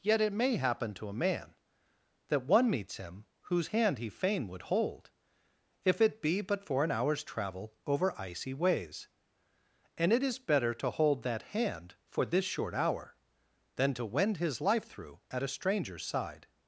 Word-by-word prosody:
Yet 215 +3 +4
it 215 -1 +3
may 245 +4 +2
happen 120 - 0
to 105 - -8
a 100 - -6
man - - 0 0.7
that 140 -4 +1
one 220 - +6
meets 105 - -2
him 95 +3 -11 0.2
whose 175 -3 0
hand 215 - +2
he 115 -1 -4
fain 185 - -1
would 90 0 -10
hold, - - -1 0.7
if 185 +4 +3
it 220 0 +4
be 170 +7 +2
but 200 0 -2
for 135 -3 +1
an - - -1
hour's 150 0 +1
travel 105 -4 -6
over 160 +7 +1
icy 95 +8 -6
ways; 145 - 0 0.9
and 170 +6 +4
it 250 +3 +4
is 260 -2 0
better 145 - +2
to 115 - -2
hold 150 -3 +2
that 120 -3 -4
hand 90 - -2
for - - 0
this - - +2
short - - -2
hour - - -1 0.6
than 135 +1 +2
to 120 -1 -3
wend 190 - +1
his 160 -7 -1
life 215 +3 +3
through - - -14
at 130 +1 -2
a 135 - -1
stranger's 165 - -2
side." - - -4
145 Hz, 180 wpm, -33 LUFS, -, 0.9 s, one